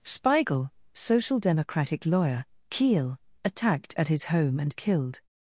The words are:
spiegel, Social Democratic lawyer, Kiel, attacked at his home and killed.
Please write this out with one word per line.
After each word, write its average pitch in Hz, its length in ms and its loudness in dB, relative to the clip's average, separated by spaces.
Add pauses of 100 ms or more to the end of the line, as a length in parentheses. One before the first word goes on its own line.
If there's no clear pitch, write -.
spiegel, 180 680 0 (220)
Social 240 460 0
Democratic 156 640 0
lawyer, 160 380 0 (260)
Kiel, 156 480 0 (260)
attacked 196 520 -2
at 156 120 0
his 156 180 0
home 151 340 0
and 147 180 -4
killed. 143 440 -2 (240)